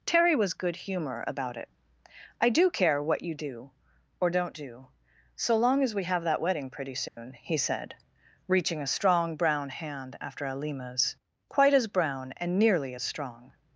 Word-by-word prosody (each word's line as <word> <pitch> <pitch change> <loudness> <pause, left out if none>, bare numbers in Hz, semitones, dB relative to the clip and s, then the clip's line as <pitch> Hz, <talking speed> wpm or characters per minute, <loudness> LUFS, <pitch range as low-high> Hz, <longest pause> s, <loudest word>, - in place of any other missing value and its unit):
Terry 340 -1 +5
was 200 - +1
good 175 -2 -2
humor 175 -7 -5
about 125 -3 -4
it. - - -9 0.7
"I 235 - +6
do 350 +9 +5
care 155 - +3
what 160 +2 0
you 165 -2 -5
do 140 -4 -8 0.5
or 175 -1 +2
don't 180 0 -1
do 130 -4 -12 0.5
so 225 - +2
long 255 +4 +4
as 250 -5 +1
we 200 -3 -2
have 180 -1 0
that 160 -2 +1
wedding 160 -6 -1
pretty 135 0 -8
soon," 120 0 -6
he 145 +6 -3
said, 135 - -2 0.5
reaching 180 -4 +2
a 140 - -5
strong 170 +1 +3
brown 150 -3 +1
hand 135 -2 -8
after 145 0 -7
Alima's, 135 -2 -2 0.3
quite 280 0 +5
as 255 -5 +5
brown 135 -9 -1
and 175 +1 -2
nearly 175 - +3
as 125 - -9
strong. 125 -3 -6
155 Hz, 175 wpm, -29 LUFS, 135-185 Hz, 0.7 s, I